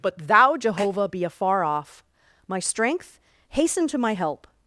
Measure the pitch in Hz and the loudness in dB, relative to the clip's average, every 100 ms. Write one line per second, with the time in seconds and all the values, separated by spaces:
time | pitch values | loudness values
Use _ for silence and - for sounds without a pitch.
0 | 196 180 151 214 262 311 226 180 202 190 | -4 -6 4 6 6 4 -2 0 -2 -2
1 | 202 185 175 - 190 196 160 151 147 - | -4 -4 -6 -2 0 2 0 -2 -6 -20
2 | _ _ _ _ - 185 - - 233 349 | _ _ _ _ -8 -6 -4 -2 -2 -2
3 | - - _ _ _ - 330 392 320 285 | -8 -20 _ _ _ -2 0 0 -2 0
4 | 233 202 160 135 - _ | -2 -2 -4 -6 -14 _